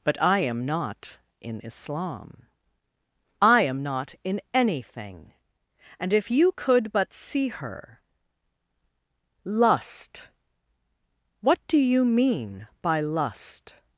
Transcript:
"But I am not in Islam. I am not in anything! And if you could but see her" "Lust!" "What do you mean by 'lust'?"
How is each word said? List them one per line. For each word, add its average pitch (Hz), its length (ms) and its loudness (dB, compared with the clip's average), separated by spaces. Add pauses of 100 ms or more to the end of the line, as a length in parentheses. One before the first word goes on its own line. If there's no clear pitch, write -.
"But 151 160 -2
I 185 200 4
am 123 260 -2
not 143 540 -6 (220)
in 113 200 -8
Islam. 147 840 -10 (960)
I 226 200 6
am 135 200 -2
not 139 320 -4 (100)
in 190 160 -4 (140)
anything! 123 800 -2 (640)
And 185 160 0
if 214 160 0
you 311 260 4
could 240 380 2
but 196 200 0
see - 360 -4
her" - 520 -12 (1400)
"Lust!" - 840 0 (1120)
"What 285 260 4
do 311 120 4
you 254 260 4
mean 226 640 0 (120)
by 160 200 0
'lust'?" 151 760 -4 (240)